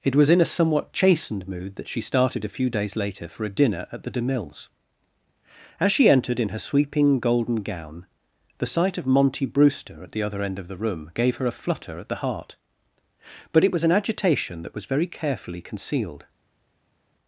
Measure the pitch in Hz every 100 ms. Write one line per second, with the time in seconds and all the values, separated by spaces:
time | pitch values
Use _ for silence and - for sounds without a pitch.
0 | 139 139 143 175 165 - 165 151 - -
1 | 190 180 - 101 90 90 95 98 - 113
2 | - 135 127 117 110 - 127 107 101 113
3 | 104 - 85 - 107 104 135 90 - 117
4 | 117 123 123 131 78 - - _ _ _
5 | _ _ _ _ _ - - _ 196 -
6 | 226 131 120 123 107 101 - 139 143 151
7 | 143 135 120 120 113 113 101 87 78 82
8 | - _ _ _ _ _ 120 - 185 180
9 | 131 135 139 - 127 143 147 - - 78
10 | 92 110 104 101 101 95 90 92 110 85
11 | 78 - 123 - 127 - - - - 82
12 | - 107 135 95 - - _ _ _ _
13 | _ _ - - - 160 185 170 160 185
14 | 202 208 190 139 - 85 82 110 - 135
15 | 175 - 151 123 - 87 - 101 - 143
16 | 95 73 - _ _ _ _ _ _ _
17 | _ _